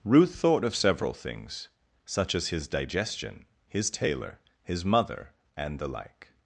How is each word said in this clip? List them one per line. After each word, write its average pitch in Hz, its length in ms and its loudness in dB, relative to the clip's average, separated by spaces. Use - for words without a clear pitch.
Ruth 156 300 8
thought 165 300 2
of 113 120 -2
several 78 380 2
things; - 540 -12
such - 280 -2
as 87 140 -2
his 78 200 -4
digestion, 71 800 -6
his 104 240 -4
tailor, - 480 -4
his 87 200 -4
mother, 98 500 0
and 73 220 -6
the 73 100 -6
like. - 440 -12